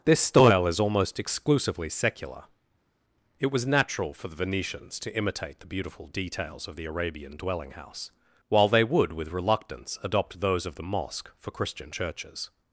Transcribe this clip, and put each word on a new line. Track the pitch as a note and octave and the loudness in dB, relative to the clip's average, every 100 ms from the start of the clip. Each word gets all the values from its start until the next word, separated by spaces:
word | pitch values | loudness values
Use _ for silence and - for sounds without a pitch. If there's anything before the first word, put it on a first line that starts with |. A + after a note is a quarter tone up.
This | - D#3 | 4 4
style | - - B2+ F#2+ | 6 8 10 8
is | F2 E2+ | 4 2
almost | G#2 G#2 F#2+ - | 2 2 0 -2
exclusively | - - - C#3+ - F2 D#2+ | -6 -4 0 0 0 -4 -8
secular. | - A#2 - C2+ C2 - _ _ _ _ _ _ _ _ _ | -2 -2 -2 -12 -12 -18 _ _ _ _ _ _ _ _ _
It | C#3 | 0
was | C3+ | 0
natural | B2+ C#3+ - - E2 | 2 2 2 -2 -4
for | D2+ F#2+ | -6 -12
the | |
Venetians | D#2+ F#2 F#2+ F#2 - - - | -4 -2 -2 -4 -10 -12 -12
to | A2+ A2 | -8 -4
imitate | G2+ - D2+ - | -4 -4 -12 -12
the | E2 | -10
beautiful | F#2 F2 - D2+ | -8 -8 -12 -10
details | G2 F2+ - D#2 C#2+ - | -8 -6 -6 -8 -10 -14
of | E2+ | -10
the | |
Arabian | D#2+ E2 F2 D2+ C#2+ | -8 -4 -4 -6 -14
dwelling | D2 F#2 F2+ C#2 | -8 -6 -6 -8
house, | D2 C#2+ - - _ _ _ _ | -16 -16 -16 -16 _ _ _ _
while | G#2 G#2 | 4 6
they | A2+ | 6
would | A2+ D#3 F2 | 4 2 2
with | D#2+ D#2 | -2 -6
reluctance | F2+ F#2 A2 - B1 C2+ - | -2 0 0 -2 -14 -12 -10
adopt | G2+ G2+ - F2 | -2 0 -2 -2
those | F#2+ F2+ F2 | 0 0 -2
of | |
the | - | -8
mosque | E2+ G2 C#2+ - - _ | -4 -4 -4 -10 -16 _
for | - | -14
Christian | - G2+ - D2+ | -6 -6 -6 -14
churches. | - F2 - - - - _ _ | -6 -6 -6 -14 -12 -14 _ _